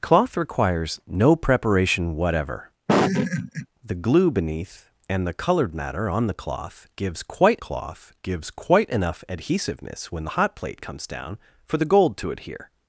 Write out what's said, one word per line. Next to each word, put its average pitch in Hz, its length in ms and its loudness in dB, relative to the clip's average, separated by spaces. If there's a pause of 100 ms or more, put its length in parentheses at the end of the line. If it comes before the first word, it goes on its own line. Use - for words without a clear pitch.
Cloth 208 340 4
requires 92 720 0
no 107 280 6
preparation 95 800 2
whatever, 76 560 -2 (1120)
the 101 100 -6
glue 139 360 4
beneath 82 600 -4 (180)
and 95 160 0
the 87 80 -2
coloured 151 400 0
matter 78 380 -4
on 110 160 0
the 92 80 -2
cloth - 640 -10
gives 92 260 -6
quite - 360 2
cloth - 640 -10
gives 87 280 -6
quite - 400 0
enough 90 400 -2
adhesiveness 85 840 -6
when 80 140 -6
the 76 60 -6
hot - 260 -2
plate - 260 -10
comes - 240 -12
down 67 320 -10 (260)
for - 140 -2
the 151 80 2
gold 165 320 4
to 85 140 -4
adhere. - 400 -12 (160)